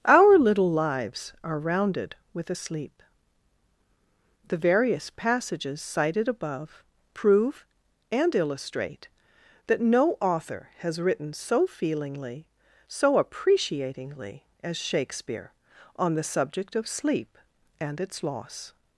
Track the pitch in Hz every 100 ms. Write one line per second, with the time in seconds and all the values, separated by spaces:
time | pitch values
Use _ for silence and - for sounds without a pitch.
0 | - 302 403 392 233 202 185 156 156 135
1 | 110 - - - 160 151 160 180 202 165
2 | 92 - _ 175 165 180 - 160 139 _
3 | _ _ _ _ _ _ _ _ _ _
4 | _ _ _ _ - 175 175 190 247 156
5 | - - 226 247 - 165 139 147 - -
6 | 151 208 226 226 156 135 156 - _ _
7 | _ - 214 202 240 - _ _ _ _
8 | _ 233 349 233 151 135 - - 90 -
9 | - _ _ _ _ _ - 226 233 240
10 | 311 - 190 165 - 104 - - 175 165
11 | 180 - 151 147 - 240 370 - 165 151
12 | 143 139 131 131 - _ _ _ _ -
13 | 285 254 - - - 392 - 151 131 131
14 | 131 147 101 135 _ _ 165 170 - 165
15 | 131 - - 107 - _ _ - - -
16 | 180 156 156 170 139 - 196 220 220 -
17 | 294 269 - _ _ _ _ _ 147 147
18 | 185 - 160 127 - - - _ _